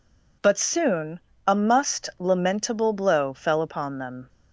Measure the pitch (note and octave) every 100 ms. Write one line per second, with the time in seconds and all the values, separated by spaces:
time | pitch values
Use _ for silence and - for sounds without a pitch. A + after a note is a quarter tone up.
0 | _ _ _ _ G3+ G3+ - E4+ D#4 E3+
1 | D#3 F3 _ _ - G3+ G#3+ B3 C#4+ -
2 | - - F#3 F#3 F3+ G#3 - A3 A3 G3+
3 | G3 D#3 C#3 C3+ E3+ D#3 D#3+ E3 C#3+ C3+
4 | C3 B2+ C3 _ _